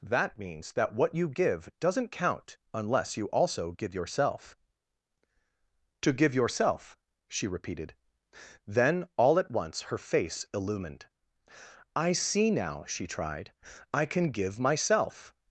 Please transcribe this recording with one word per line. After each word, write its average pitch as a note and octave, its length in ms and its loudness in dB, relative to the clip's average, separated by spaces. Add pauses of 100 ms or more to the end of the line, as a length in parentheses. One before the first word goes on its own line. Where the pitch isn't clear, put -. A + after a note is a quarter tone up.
That B2+ 360 0
means E2+ 340 -10
that A2+ 220 0
what C3+ 180 2
you E3+ 160 0
give B2+ 400 0 (100)
doesn't F#3+ 300 0
count - 480 -4 (160)
unless A2 440 0
you G#2 100 -2
also A2 460 0
give F#2 200 -6
yourself." F#2+ 600 -4 (1500)
"To D#3 100 4
give C#3+ 220 4
yourself,'" B2 640 0 (300)
she - 200 -4
repeated; E2+ 460 -8 (720)
then, C#3 500 2
all C#3 220 6
at - 140 0
once, F2+ 320 -4
her - 160 -6
face - 560 -2
illumined. F#2+ 500 -4 (880)
"I E3 180 2
see G#3+ 360 2
now!" F2 360 0
she - 200 -6
tried. D#2+ 480 -6 (400)
"I D3 140 0
can E3+ 240 2
give G2+ 280 -2
myself! D3 760 2 (160)